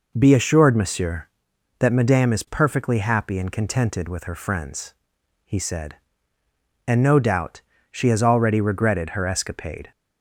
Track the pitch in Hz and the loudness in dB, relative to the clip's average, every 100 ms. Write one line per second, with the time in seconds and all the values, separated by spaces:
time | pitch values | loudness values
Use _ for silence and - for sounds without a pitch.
0 | _ 113 139 135 - 156 151 113 98 - | _ 2 6 6 4 4 6 4 -2 -4
1 | 87 82 - _ _ _ _ _ 123 123 | -6 -6 -12 _ _ _ _ _ 0 2
2 | 120 131 123 110 - - 151 139 - 117 | 2 4 2 0 -6 -2 -2 0 -2 -2
3 | 104 113 - 95 92 - 104 131 117 - | 0 -2 -2 -6 -4 -4 -4 -2 -2 -2
4 | 85 87 - 82 - 92 69 71 - _ | -8 -8 -10 -8 -4 -4 -6 -12 -16 _
5 | _ _ _ _ _ 98 - 85 76 - | _ _ _ _ _ -6 -6 -8 -10 -16
6 | _ _ _ _ _ _ _ _ - 120 | _ _ _ _ _ _ _ _ 0 2
7 | 135 147 117 90 80 - _ _ _ - | 4 4 2 -2 -6 -14 _ _ _ -2
8 | 127 107 117 120 113 107 104 98 113 92 | 0 2 2 4 2 2 0 0 0 0
9 | 82 - 90 95 - - 82 76 - _ | -4 -4 -4 -4 -8 -10 -12 -12 -16 _
10 | _ _ | _ _